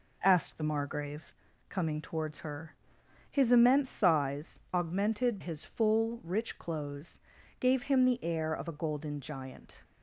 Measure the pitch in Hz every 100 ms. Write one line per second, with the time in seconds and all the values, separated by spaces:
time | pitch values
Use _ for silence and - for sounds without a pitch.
0 | _ _ 185 180 - - 151 156 143 147
1 | 143 151 - _ _ _ _ - 160 151
2 | - 160 156 - 156 147 160 _ _ -
3 | _ - - - 233 240 240 277 269 -
4 | 190 156 139 143 156 - _ 175 165 180
5 | 208 220 247 202 156 156 - - 214 220
6 | 226 233 165 190 240 - - 160 143 143
7 | 156 - _ - - _ 254 262 - 269
8 | 254 247 170 165 156 156 151 147 156 151
9 | 151 147 - 135 131 127 - - - _